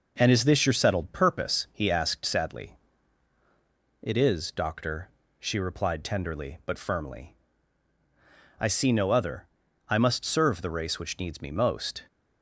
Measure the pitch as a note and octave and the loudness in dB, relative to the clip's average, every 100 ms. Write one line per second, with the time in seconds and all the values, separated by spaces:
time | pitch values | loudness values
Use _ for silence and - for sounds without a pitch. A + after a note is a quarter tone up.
0 | _ - B2 B2 B2+ D3 C3+ B2 A#2 F#2 | _ 4 6 8 6 4 4 4 4 2
1 | E2 - F#3 - - - - - G#2 E2+ | -4 2 2 2 -4 -4 -6 -2 0 2
2 | D#2+ - - F#2+ D#2 A#1 - - _ _ | 0 -4 -2 -2 -2 -8 -14 -18 _ _
3 | _ _ _ _ _ _ _ _ _ _ | _ _ _ _ _ _ _ _ _ _
4 | - A2 C#3 E2+ - - D#2+ - E2 D#2 | -2 2 2 2 -4 -4 -6 -6 -8 -8
5 | F2 _ _ _ - G#2 F2+ - F#2+ D#2+ | -10 _ _ _ -6 -4 -4 -2 -2 -2
6 | - G2+ E2 D2+ C#2+ E2 - F2+ - F2+ | -4 -4 -4 -6 -10 -10 -8 -6 -2 -4
7 | C#2+ A#1+ D#2 _ _ _ _ _ _ _ | -4 -12 -16 _ _ _ _ _ _ _
8 | _ _ _ - _ _ A2+ - C3 A#2 | _ _ _ -20 _ _ -2 2 2 4
9 | F#2+ A#2+ F2 B1+ _ _ _ _ - G#2+ | 4 2 0 -8 _ _ _ _ -2 2
10 | B2 - - D#3+ D#3+ F#2 F2+ E2 D#2+ - | 2 2 -2 2 2 0 -4 -4 -6 -6
11 | E2 - F2+ D#2 D2 D#2+ A#2 - - - | -8 -6 -8 -8 -8 -2 0 -2 -8 -10
12 | - _ _ _ | -18 _ _ _